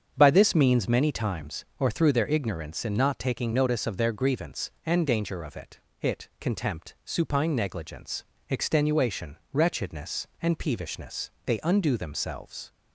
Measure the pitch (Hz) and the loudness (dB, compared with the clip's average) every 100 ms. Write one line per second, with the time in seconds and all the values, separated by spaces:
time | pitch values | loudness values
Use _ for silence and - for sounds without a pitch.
0 | _ - 143 156 214 165 131 123 104 120 | _ 6 8 8 6 6 6 4 4 2
1 | 151 - 110 85 73 - - _ 131 - | 2 0 -4 -4 -8 -12 -16 _ -2 4
2 | 156 120 104 156 120 82 76 - - 101 | 4 4 2 0 0 -4 -6 -6 -2 2
3 | 139 135 127 120 117 120 131 120 120 95 | 2 0 -4 -2 0 2 2 0 -2 0
4 | 117 107 131 135 73 - - _ - 175 | -2 0 0 0 -6 -8 -12 _ -2 0
5 | 147 110 104 92 76 71 - - _ _ | 2 0 0 -6 -8 -10 -14 -20 _ _
6 | 135 - - _ 127 110 113 82 - - | -4 -4 -12 _ -4 -2 -4 -4 -10 -20
7 | - - 160 143 160 139 98 90 80 67 | -6 -4 0 0 0 0 -2 -4 -10 -14
8 | - - - _ _ 139 - 151 151 151 | -10 -12 -12 _ _ -4 0 2 2 2
9 | 123 - 76 76 _ 135 170 - 90 78 | 0 -2 -10 -12 _ 0 0 0 -6 -6
10 | - - - _ 170 160 - 107 85 - | -8 -10 -10 _ -2 0 -2 -2 -4 -8
11 | 67 - - _ - 113 165 202 165 120 | -10 -10 -12 _ -4 -2 2 2 2 0
12 | 82 71 - 65 50 - - _ _ | -2 -6 -6 -6 -10 -16 -18 _ _